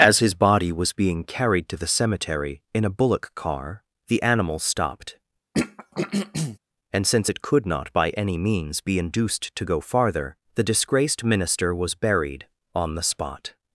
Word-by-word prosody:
As 105 0 +11
his 110 -4 +4
body 100 -1 +4
was 85 +1 0
being 90 -5 0
carried 100 -5 0
to - - -6
the - - -7
cemetery 80 -11 0
in 110 - +1
a 105 - +1
bullock 115 +6 0
car 75 +10 -6 0.2
the 115 - +2
animal 105 -10 +2
stopped, - - -2 1.7
and 100 0 +1
since 110 -3 +4
it - - -3
could 145 -5 +2
not 80 -7 -4
by - - +3
any 100 -4 -2
means 85 -5 -1
be 95 -1 0
induced 100 +5 -2
to - - -4
go - - 0
farther, 125 -4 0 0.2
the - - +1
disgraced 135 +6 +3
minister 95 -5 +2
was 90 0 -2
buried 70 -5 -1 0.3
on 80 -2 -2
the 85 - -6
spot. 85 - -2
95 Hz, 160 wpm, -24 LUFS, 85-110 Hz, 1.7 s, As